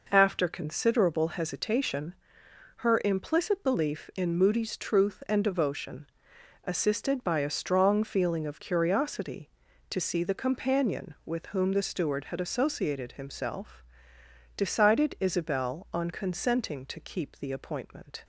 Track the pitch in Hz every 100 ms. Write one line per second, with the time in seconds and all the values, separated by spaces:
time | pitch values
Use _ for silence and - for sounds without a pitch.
0 | - 196 196 - 175 - 156 - 233 233
1 | 180 156 165 - 160 147 - 233 - 143
2 | 151 - _ - - - - - 233 226
3 | 202 190 - 330 - 403 269 226 151 151
4 | - - 180 170 190 220 220 - - 202
5 | 202 - - 208 196 180 143 147 - 147
6 | 143 _ _ - - _ - 175 208 208
7 | - 269 180 156 143 - - 185 190 208
8 | 214 196 180 165 151 - - 175 165 208
9 | 285 - 170 127 - _ _ _ _ 190
10 | - 170 170 196 254 262 254 269 254 139
11 | - - - 165 - 190 190 196 - -
12 | 160 139 - 180 180 - 294 - 165 135
13 | 123 - 139 - 120 143 214 - - -
14 | - - - - - - 190 - 208 220
15 | - - 190 175 160 135 127 151 - 170
16 | 170 - 185 180 247 247 - 139 131 -
17 | - - 147 - 139 131 - 143 - -
18 | - -